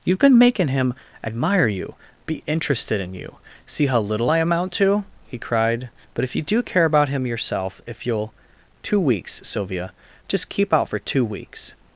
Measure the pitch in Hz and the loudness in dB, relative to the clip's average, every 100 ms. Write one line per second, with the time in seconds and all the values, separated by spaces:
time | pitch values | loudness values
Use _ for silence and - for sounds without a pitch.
0 | - 185 277 240 240 247 156 135 131 123 | 0 4 6 8 6 4 0 2 0 -2
1 | - - 113 113 160 202 120 95 85 - | -14 -10 -6 -2 0 2 2 0 -6 -10
2 | - _ - 156 - 165 - 131 - 104 | -20 _ -8 -6 -4 -4 0 -2 0 -4
3 | 92 95 - - - - - - 139 127 | -4 -8 -12 -14 -20 -20 -12 -2 0 2
4 | 104 107 120 165 165 170 185 - 196 202 | 0 0 0 0 0 -2 -2 0 2 0
5 | 196 - - 120 - 113 113 117 127 - | -4 -18 -14 -12 -2 0 0 -2 -6 -16
6 | - - 123 156 151 226 240 185 165 151 | -10 -4 -2 -4 0 -2 0 0 2 2
7 | 143 139 127 117 - 101 95 - - 110 | 2 -2 -2 -4 -4 -4 -4 -8 -14 -8
8 | 120 110 110 _ _ _ _ _ - 208 | -2 -2 -2 _ _ _ _ _ 0 2
9 | 156 101 - - - 113 95 92 90 _ | 2 0 -2 -4 0 0 -2 -4 -6 _
10 | - - - 190 - - 196 151 110 104 | -20 -20 -4 -2 -2 -2 2 2 0 -4
11 | - 139 113 95 76 - - - _ | -2 0 0 -4 -10 -12 -12 -12 _